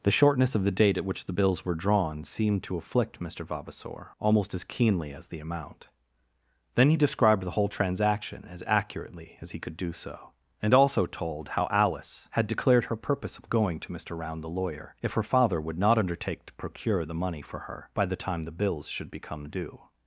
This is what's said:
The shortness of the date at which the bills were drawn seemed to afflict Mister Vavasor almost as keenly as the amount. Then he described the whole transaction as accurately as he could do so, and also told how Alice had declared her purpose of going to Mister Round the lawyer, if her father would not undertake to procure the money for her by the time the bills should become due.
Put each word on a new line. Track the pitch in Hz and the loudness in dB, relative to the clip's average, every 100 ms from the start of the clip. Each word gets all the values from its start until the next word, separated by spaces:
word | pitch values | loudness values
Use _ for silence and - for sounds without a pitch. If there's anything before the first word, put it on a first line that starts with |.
The | 101 | 2
shortness | - 147 139 127 | 6 6 6 2
of | 107 | 4
the | 95 | 0
date | 95 107 92 | 4 4 4
at | |
which | 92 - | -2 -4
the | - | -4
bills | 90 98 92 | 2 2 2
were | - | -2
drawn | 82 95 104 82 78 | -2 2 2 2 -4
seemed | - - 107 101 | -8 -2 0 0
to | - 87 | -2 -6
afflict | - 123 113 - | 0 0 0 -4
Mister | 85 - | -10 -8
Vavasor | 80 76 73 - 82 82 85 - | -8 -8 -8 -12 -10 -12 -14 -2
almost | 107 107 95 | 4 4 2
as | 92 | -4
keenly | - - 117 92 76 | -6 2 2 2 -2
as | 69 - | -10 -10
the | 80 | -10
amount. | 80 82 71 - - _ _ _ _ _ _ _ _ | -6 -6 -8 -16 -20 _ _ _ _ _ _ _ _
Then | - 135 | 4 4
he | 156 | 6
described | 147 - 110 104 | 2 6 4 4
the | 92 | 0
whole | 107 101 | 0 -2
transaction | - 92 92 104 104 - - - | 0 -2 2 2 0 -4 -12 -12
as | 87 | -10
accurately | 104 107 101 - - 85 82 - | 0 0 0 -8 -8 -12 -14 -14
as | 87 | -10
he | 85 | -8
could | - | -8
do | 85 87 | -4 -4
so, | 82 73 73 - _ _ _ | -4 -10 -12 -16 _ _ _
and | 107 | 4
also | 127 139 - | 6 6 2
told | 87 - 85 78 76 | 0 -2 -6 -6 -4
how | - 90 | -2 0
Alice | 101 104 76 - - - | 2 2 0 -10 -12 -4
had | - 110 | -2 0
declared | 113 - 123 | 0 4 4
her | - 110 | 2 -6
purpose | - 139 101 - | -2 -4 -4 -10
of | - | -2
going | 117 101 80 | 0 2 -2
to | - | -6
Mister | 87 - | -8 -6
Round | 85 80 80 | -6 -6 -6
the | 80 | -4
lawyer, | 90 92 73 - _ | -4 -4 -6 -12 _
if | 117 | -2
her | 113 | -2
father | 104 127 117 87 | 2 4 4 2
would | 78 80 | -2 2
not | 104 113 | 4 4
undertake | 90 85 - 82 - | 2 -2 -4 -6 -10
to | |
procure | - 85 - 117 98 | -10 -10 -4 0 0
the | 78 82 | 0 -2
money | 92 78 | -2 -4
for | - - | -8 -12
her | - - - - | -10 -12 -8 -2
by | 95 | 0
the | 90 | 0
time | - 85 | -2 -4
the | 80 | -6
bills | 87 101 78 - | -2 0 0 -6
should | - 80 | -8 -8
become | 92 - 78 73 | -10 -10 -10 -6
due. | 92 80 - _ _ | -6 -6 -10 _ _